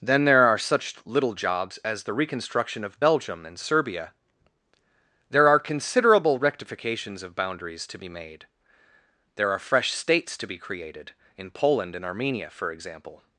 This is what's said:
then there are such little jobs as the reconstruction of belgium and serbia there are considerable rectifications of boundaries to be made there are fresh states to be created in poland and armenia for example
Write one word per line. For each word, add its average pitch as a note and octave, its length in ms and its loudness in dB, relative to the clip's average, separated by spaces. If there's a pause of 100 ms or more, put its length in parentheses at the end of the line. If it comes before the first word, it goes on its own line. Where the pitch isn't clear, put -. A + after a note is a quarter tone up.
then C#3 220 2
there C3+ 200 8
are A2+ 120 6
such - 380 -2 (100)
little A#2+ 300 0
jobs F#2 440 -2
as A2 240 -6
the G#2+ 100 -6
reconstruction A#2+ 720 -4
of G2+ 160 -12
belgium C3 460 0
and E2+ 140 -16
serbia A2 520 -2 (1160)
there D3 200 6
are D3 100 8
considerable D#3+ 800 4
rectifications A2+ 840 -4
of F2+ 140 -14
boundaries F2 520 -6
to - 100 -14
be F#2 100 -14
made E2 380 -14 (920)
there G2+ 160 2
are G2 80 0
fresh - 320 2
states - 460 0
to A2 100 -8
be F2+ 100 -10
created D#2 540 -12 (260)
in F#2+ 140 -14
poland G#2+ 440 0
and F2+ 100 -8
armenia G2+ 440 -4
for E2+ 220 -6
example D#2+ 520 -14 (160)